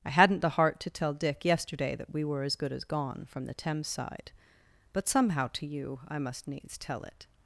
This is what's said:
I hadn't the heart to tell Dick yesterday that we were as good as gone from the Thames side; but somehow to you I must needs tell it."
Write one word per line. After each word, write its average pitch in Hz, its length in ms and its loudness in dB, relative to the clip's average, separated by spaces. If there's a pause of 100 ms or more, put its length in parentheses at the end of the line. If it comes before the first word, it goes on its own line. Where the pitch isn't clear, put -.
I 156 60 -6
hadn't 180 320 8
the 170 80 2
heart 160 320 4
to - 80 -6
tell 151 240 -2
Dick 147 320 -2
yesterday 151 500 2
that - 180 -10
we 151 100 0
were 147 200 -2
as 139 120 0
good 135 180 -2
as 127 100 -6
gone 143 460 -4
from 131 160 -8
the 127 80 -10
Thames 156 340 -4
side; - 440 -8 (640)
but 196 140 0
somehow 170 460 4
to - 120 -6
you 139 420 -6
I 151 120 -6
must 131 280 -6
needs - 300 -10
tell - 260 -6
it." - 240 -18 (180)